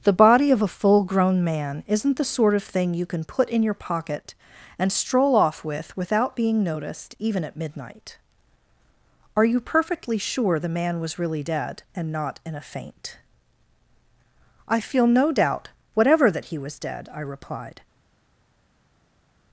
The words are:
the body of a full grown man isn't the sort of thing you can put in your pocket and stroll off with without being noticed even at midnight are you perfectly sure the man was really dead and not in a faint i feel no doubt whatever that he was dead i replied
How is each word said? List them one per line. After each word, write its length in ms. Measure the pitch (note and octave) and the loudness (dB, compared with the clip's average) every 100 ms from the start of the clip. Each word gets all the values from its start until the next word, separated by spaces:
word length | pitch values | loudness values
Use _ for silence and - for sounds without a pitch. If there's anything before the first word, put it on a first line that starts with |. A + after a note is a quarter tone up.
the 100 | - | 2
body 360 | F3+ A3 B3 C#4+ | 6 6 8 4
of 140 | A#3+ | 2
a 140 | G#3 - | 2 2
full 260 | G3 G#3 | 4 4
grown 400 | F#3 G3 F#3 F#3 | 4 2 2 2
man 400 | E3+ D#3 C#3+ C#3+ | 0 -2 -4 -8
isn't 320 | - G#3 C#4 C4 | -4 0 0 0
the 80 | |
sort 300 | C#4+ - G#3+ | -2 2 2
of 80 | G3+ | 2
thing 300 | G3+ F#3 F3+ | -2 -2 0
you 120 | E3+ | -2
can 180 | F3 E3+ | -4 -6
put 280 | D#3+ - B3 | -6 -2 0
in 100 | A#3 | 2
your 140 | A3 | 0
pocket 580 | G3+ - E3+ - D3 - - _ - - - | -4 -6 -6 -4 -8 -10 -20 _ -20 -20 -4
and 120 | F#3+ | -2
stroll 440 | - - B3+ C#4 | -2 0 2 4
off 280 | A#3+ D#3+ - | 4 4 0
with 320 | D#3+ D3 - | -8 -8 -8
without 400 | - F3+ G#3+ B3 | -8 -2 0 0
being 280 | - A3+ A3 | -2 0 0
noticed 500 | F#3 D#3 D#3 D#3 - - | 0 -2 -6 -10 -16 -8
even 240 | A3 G3 | -4 -4
at 120 | D#3+ | -6
midnight 640 | D3+ D#3 D3+ A#2+ - - - _ _ _ _ _ _ _ _ _ _ _ - | -8 -8 -8 -14 -16 -20 -20 _ _ _ _ _ _ _ _ _ _ _ 0
are 80 | |
you 160 | A3+ A#3+ | 2 0
perfectly 560 | A#3+ D#4+ D#4 E4+ - A3 | 0 0 0 -6 -4 -4
sure 420 | - - G#3+ D#3+ | -4 -2 0 0
the 100 | E3+ | -2
man 300 | E3+ F3 E3+ | -4 -4 -4
was 200 | D#3+ - | -6 -4
really 240 | E3+ D#3 | -4 -4
dead 420 | D3 D#3 C3 - _ | -4 -4 -4 -10 _
and 200 | - D#3+ | -8 -6
not 260 | D#3 D3 - D#3+ | -4 -6 -8 -12
in 100 | D3+ | -12
a 60 | |
faint 560 | - C3+ B2+ _ - - _ _ _ _ _ _ _ _ _ _ _ _ _ _ - | -12 -12 -12 _ -18 -20 _ _ _ _ _ _ _ _ _ _ _ _ _ _ -4
i 100 | A3+ | -4
feel 260 | - C4 A#3+ | 0 2 4
no 280 | A#3+ D4 | 4 4
doubt 380 | B3+ D3+ B2+ - _ _ | 2 0 0 -10 _ _
whatever 360 | - A#3+ D#4 C4 | 2 4 6 4
that 140 | D3+ | 2
he 140 | - D#3 | -6 -8
was 180 | C#3 - | -8 -10
dead 320 | C#3 B2 A#2+ | -10 -10 -12
i 100 | D#3 | -12
replied 600 | C#3+ C3+ - C3 A#2 - _ _ _ _ _ _ _ _ _ _ _ _ _ _ _ _ _ | -10 -12 -12 -12 -12 -18 _ _ _ _ _ _ _ _ _ _ _ _ _ _ _ _ _